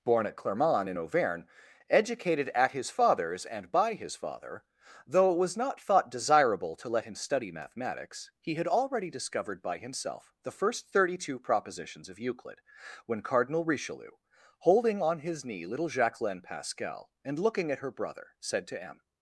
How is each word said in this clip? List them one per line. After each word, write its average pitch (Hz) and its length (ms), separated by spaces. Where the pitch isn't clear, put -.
Born 117 220
at 92 100
Clermont, 113 540
in 90 100
Auvergne, 87 480
educated 175 600
at 127 220
his 131 180
father's 92 560
and 101 260
by 214 220
his 85 200
father, 71 500
though 185 260
it 170 60
was 180 180
not 254 240
thought 180 300
desirable 113 640
to - 120
let 113 160
him 107 120
study 120 340
mathematics, 80 800
he 165 140
had 170 140
already 220 420
discovered 104 520
by 87 160
himself 104 560
the 123 80
first - 400
thirty 180 260
two 135 220
propositions 87 680
of 92 120
Euclid, 120 400
when 110 160
Cardinal 135 420
Richelieu, 80 480
holding 208 420
on 165 180
his 151 240
knee 95 220
little 135 220
Jacqueline 113 540
Pascal, 82 680
and 143 160
looking 190 320
at 131 80
her 135 100
brother, - 500
said 95 280
to 92 140
M. 90 180